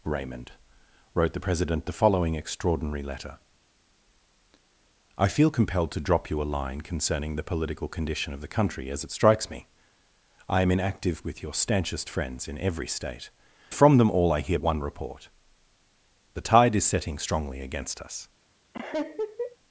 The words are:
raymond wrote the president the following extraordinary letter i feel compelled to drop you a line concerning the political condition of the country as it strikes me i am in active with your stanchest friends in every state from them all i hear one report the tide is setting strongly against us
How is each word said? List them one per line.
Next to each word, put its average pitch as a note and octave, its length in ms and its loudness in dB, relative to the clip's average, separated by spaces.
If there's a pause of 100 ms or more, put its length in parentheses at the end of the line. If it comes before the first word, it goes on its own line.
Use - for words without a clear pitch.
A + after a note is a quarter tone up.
raymond C2 500 -6 (600)
wrote E2 200 2
the F2 60 -4
president E2+ 480 0
the F2 60 -4
following F2+ 420 4
extraordinary D2+ 680 -2
letter C#2 360 -10 (1800)
i G2+ 100 2
feel D3+ 220 4
compelled F#2 420 0
to - 80 -4
drop E2 300 2
you D2+ 120 -2
a D2 100 -2
line C2+ 280 -4
concerning D2+ 560 -4
the D2+ 80 -4
political D#2+ 420 -4
condition D2+ 460 -4
of C#2 80 -10
the D2+ 140 -12
country D#2 360 -2
as C#2 140 -6
it - 60 -14
strikes - 400 4
me - 180 -14 (800)
i F#2 140 4
am F#2 100 4
in F#2 80 4
active F#2 440 -2
with D#2+ 180 -8
your D2+ 120 -10
stanchest F#2 560 -2
friends C2 380 -6
in D2+ 100 -10
every D#2 280 -2
state - 440 -10 (420)
from C#3+ 260 8
them A2+ 120 8
all F2 220 4
i D2+ 80 2
hear D#2 200 0
one D#2+ 200 0
report C#2+ 500 -10 (1040)
the F#2+ 80 -8
tide A2+ 340 6
is F#2+ 100 2
setting D#2 320 -2
strongly C#2+ 440 -4
against C2+ 400 -10
us - 260 -14 (1400)